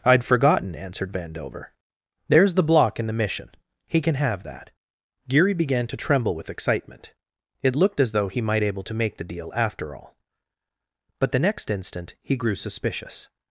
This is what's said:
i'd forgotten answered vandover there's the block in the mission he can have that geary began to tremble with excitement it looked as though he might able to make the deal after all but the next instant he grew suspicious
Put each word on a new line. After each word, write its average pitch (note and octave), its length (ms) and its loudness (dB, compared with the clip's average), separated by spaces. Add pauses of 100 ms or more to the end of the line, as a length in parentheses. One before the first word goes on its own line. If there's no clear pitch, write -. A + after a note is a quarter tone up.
i'd B2 220 6
forgotten B2+ 480 2
answered F#2 380 -8
vandover D#2+ 560 -8 (600)
there's F3 280 6
the F3 80 4
block D3 360 4
in B2 60 -2
the A2 80 -2
mission A2 380 -4 (360)
he E3 140 0
can D3+ 140 0
have B2 280 -2
that C2+ 280 -14 (560)
geary D#3 260 4
began C3+ 340 0
to - 100 -8
tremble A#2+ 360 0
with D#2+ 160 -8
excitement - 640 -4 (480)
it C3 140 0
looked F3 240 2
as B2 120 2
though G#2 160 2
he A#2+ 140 -4
might G#2+ 220 0
able G2+ 200 -2
to A2 120 -8
make A2 220 -2
the - 60 -10
deal E2+ 300 -8
after G#2 420 -4
all - 220 -18 (1000)
but C3 120 0
the B2+ 80 0
next F#3 300 -2
instant F#2 540 -6
he C#3 120 0
grew A#2 200 -2
suspicious - 720 -6 (220)